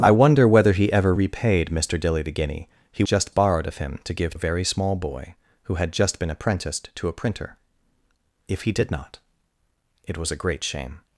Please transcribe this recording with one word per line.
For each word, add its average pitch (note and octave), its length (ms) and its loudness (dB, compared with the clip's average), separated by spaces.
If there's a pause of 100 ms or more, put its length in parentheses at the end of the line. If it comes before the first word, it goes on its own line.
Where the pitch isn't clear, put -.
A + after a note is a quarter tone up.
I G2+ 60 6
wonder C3 380 6
whether G#2+ 240 8
he G2 200 2
ever F#2+ 220 4
repaid F#2 640 0
Mister E2 260 -2
Dilly E2 240 0
the D#2 80 -6
guinea D2+ 380 -6 (240)
he - 120 -2
just G2 260 0
borrowed F2+ 380 2
of - 100 -10
him C#2 280 -8
to F2+ 100 -8
give E2+ 180 -4
a E2+ 60 -16
very E2+ 260 -2
small G2 320 -2
boy C#2 380 -8 (300)
who G2 100 -6
had E2+ 180 -2
just - 260 0
been E2 120 -4
apprenticed E2 680 -6
to F2 120 -6
a E2 60 -4
printer. - 440 -8 (920)
If F#2+ 140 -4
he A2 100 -2
did - 180 -2
not, - 280 -10 (880)
it D#2+ 140 -8
was E2 140 -6
a D2+ 80 -8
great D#2+ 240 -4
shame. C#2 400 -10 (140)